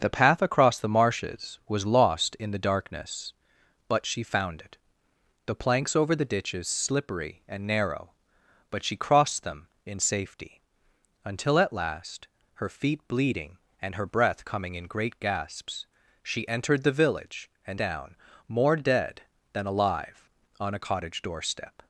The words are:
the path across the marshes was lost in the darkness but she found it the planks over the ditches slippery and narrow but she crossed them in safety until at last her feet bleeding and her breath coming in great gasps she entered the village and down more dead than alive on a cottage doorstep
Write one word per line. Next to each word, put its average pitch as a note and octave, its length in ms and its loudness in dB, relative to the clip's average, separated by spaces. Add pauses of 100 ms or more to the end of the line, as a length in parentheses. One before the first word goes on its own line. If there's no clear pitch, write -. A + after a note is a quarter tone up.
the - 80 0
path C#3 320 6
across C3 380 4
the A2 100 -4
marshes A2 680 0 (100)
was G#2 160 -2
lost G#2 540 4
in G#2+ 100 -6
the G2+ 160 -4
darkness - 680 -2 (540)
but A2 160 0
she - 200 -4
found F#2+ 400 -4
it - 160 -20 (720)
the A2 100 -4
planks C3 400 0
over D#3 180 4
the D3 160 -2
ditches F#2 380 -4
slippery F#2 800 -4
and G2+ 180 -8
narrow G#2 440 -2 (600)
but G2+ 140 -4
she - 100 -4
crossed - 480 4
them D#2 240 -10 (180)
in G2+ 140 -10
safety - 640 -4 (640)
until C3 340 0
at F#3+ 140 2
last E2 560 -6 (340)
her G2 60 -4
feet D3 400 -2
bleeding G#2+ 480 -2 (260)
and F#2+ 140 -6
her G2+ 100 -4
breath A2 380 2
coming F#2 320 -6
in F2 100 -10
great A2 320 -4
gasps - 640 -6 (380)
she - 240 -6
entered C3+ 380 0
the C#3+ 160 4
village - 500 0 (160)
and G2+ 140 -8
down E2 380 -4 (340)
more C3 280 4
dead C3 440 0 (320)
than G2+ 140 -4
alive G2 640 0 (280)
on G2+ 140 -4
a G2+ 60 -6
cottage E2+ 420 -4
doorstep - 520 -8 (160)